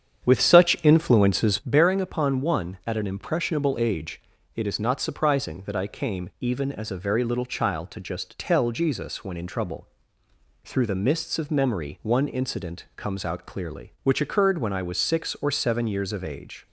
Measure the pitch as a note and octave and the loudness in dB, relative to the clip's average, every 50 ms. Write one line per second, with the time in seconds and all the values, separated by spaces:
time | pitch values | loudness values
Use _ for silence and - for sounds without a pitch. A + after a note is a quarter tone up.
0 | _ _ _ _ - B2 B2+ - - - - F3 F3 - - - - D3+ D#3 D#3+ | _ _ _ _ 2 2 4 4 6 8 8 8 8 8 0 4 6 6 6 6
1 | - - B2 G#2+ G2+ G2 F#2 - - G#2+ G2+ - - B2+ A2+ D3 E3 F3+ F#3+ G3 | 6 6 6 6 6 6 4 4 2 0 0 0 -4 2 4 4 4 4 2 0
2 | F#3+ F#3 - E3 D3 C#3 C#3 B2+ C3+ E3 E3 G#2+ F2 F2+ F#2 - _ A2+ A2 A2 | -2 -2 -2 0 0 0 0 0 0 0 0 0 -2 -4 -8 -8 _ -4 -2 -2
3 | G#2 G2 F#2+ G2 - - D#3 E3+ - - E3+ D3+ C#3+ C#3+ - - A#2+ A#2 G2 D#2+ | -2 -2 -4 -6 -4 -4 -4 -2 -2 -2 -2 0 0 0 0 2 0 0 0 -2
4 | D#2+ - - - _ _ _ _ _ _ _ - G#2+ G#2 F#2+ - G#2 A#2 C3+ - | -4 -8 -12 -16 _ _ _ _ _ _ _ -4 -4 -4 -4 -2 0 -2 0 0
5 | - - C#3+ - - D3+ C#3 C#3 - - D#2+ - F#2+ - G2 G2 F#2+ G#2 - - | -4 -6 -2 0 2 2 2 2 -2 -4 -10 -8 -8 -6 -4 -4 -4 -4 -6 -4
6 | D3 B2 G2 F2+ F2+ G2+ _ _ - B2 B2 C3 C#3 C#3 - - G#2+ - G2 F2 | -4 -2 -2 -4 -6 -8 _ _ -4 -4 -2 -2 -2 -4 -4 -6 -6 -6 -6 -4
7 | F#2 G2+ G#2 A#2 B2 A#2 A#2+ B2 B2 - - - B2 G#2 F2+ D#2 E2+ - - - | -2 0 2 2 2 0 0 -2 -2 -6 -4 -2 0 0 0 -2 -6 -8 -10 -12
8 | F#2 - F#2+ - - _ - - - - F3+ D3+ A#2+ A#2+ A2+ C3+ E3+ D#3+ B2+ - | -8 -6 -6 -8 -8 _ -14 -14 -2 0 2 2 2 0 0 0 -2 -2 -2 -4
9 | D#2+ - - - - G2 F2 E2+ F2 F2 - A#2+ G#2+ F2 D#2+ - - _ _ _ | -6 -8 -10 -10 -8 -6 -6 -6 -6 -4 -4 -4 -4 -4 -6 -10 -10 _ _ _
10 | _ _ _ _ _ _ _ _ _ _ _ _ _ - - C3 A#2+ G#2 G2 F#2 | _ _ _ _ _ _ _ _ _ _ _ _ _ -4 0 0 0 2 0 0
11 | G2 B2 D#3+ - - - - - D3+ C#3 D#3 C#3 C3+ C3 A2 F2+ D2+ C#2+ - _ | 2 2 0 0 -2 -6 -6 -6 -4 -2 0 2 2 2 0 -2 -4 -6 -8 _
12 | - G#2+ A#2 C3 C#3+ - - B2+ C3 - - G#2 F2 E2+ E2+ - - _ _ - | -2 0 0 2 0 0 -2 -2 -2 -2 -4 -6 -6 -6 -8 -10 -14 _ _ -8
13 | - G#2 F#2+ G2 - F2 E2+ - - - - G2+ F2+ D#2+ D2 - A#1+ - _ _ | -6 -4 -4 -4 -4 -4 -6 -6 -8 -10 -6 -6 -6 -6 -6 -10 -12 -16 _ _
14 | _ C3+ C3 - D3 - - G#3 G3 F#3+ F#3 E3+ B2 G#2 G2 F#2+ F#2 F2+ F2 - | _ 2 2 2 0 0 2 2 4 4 2 2 0 0 0 -2 -2 -2 -2 -4
15 | - - E3 D#3+ D#3+ - - - - C#3+ - - - B2+ A2+ A#2+ A#2+ A2+ G2+ G2 | 0 0 -2 -2 -2 -6 -8 -4 -4 -2 -2 0 0 0 0 2 0 0 0 -2
16 | G2+ F#2+ G#2+ F#2 F2+ D#2+ C#2+ C#2+ - - - - - _ | -2 -2 -4 -4 -4 -6 -6 -8 -10 -14 -16 -18 -18 _